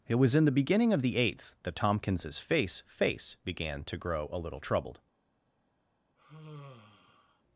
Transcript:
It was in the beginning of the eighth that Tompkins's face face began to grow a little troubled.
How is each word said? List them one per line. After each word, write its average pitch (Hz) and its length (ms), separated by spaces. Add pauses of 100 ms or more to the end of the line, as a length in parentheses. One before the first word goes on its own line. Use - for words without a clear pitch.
It 117 80
was 127 200
in 156 100
the 147 60
beginning 190 420
of 143 100
the 123 120
eighth 113 480
that 87 120
Tompkins's 101 640
face - 480
face - 580
began 78 400
to - 120
grow 80 340
a 87 80
little 76 200
troubled. 78 420 (2500)